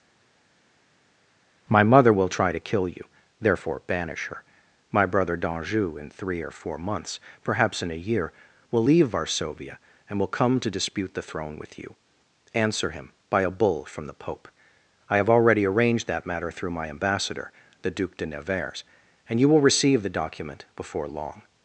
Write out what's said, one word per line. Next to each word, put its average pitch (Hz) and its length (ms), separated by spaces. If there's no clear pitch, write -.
My 104 140
mother 117 300
will 95 160
try 92 240
to 82 80
kill 95 260
you, - 160
therefore 87 460
banish 87 400
her. - 160
My 101 160
brother 92 300
D'Anjou 85 640
in 73 120
three 90 320
or 71 100
four 78 260
months, 87 420
perhaps 110 380
in 87 100
a 82 120
year, 98 280
will 113 120
leave 143 280
Varsovia 78 680
and 101 120
will 98 80
come 123 320
to 117 100
dispute 95 460
the 85 80
throne 76 360
with - 200
you. - 160
Answer 107 380
him 76 220
by 98 100
a 90 80
bull 92 360
from 78 200
the 71 80
pope. - 340
I 104 80
have 101 120
already 113 360
arranged 117 420
that 82 200
matter 85 240
through 90 180
my 80 180
ambassador, 87 640
the 92 100
Duc 90 260
de 87 100
Nevers, 76 560
and 117 120
you 139 100
will 156 120
receive 135 420
the 90 160
document 80 460
before 80 320
long." 76 380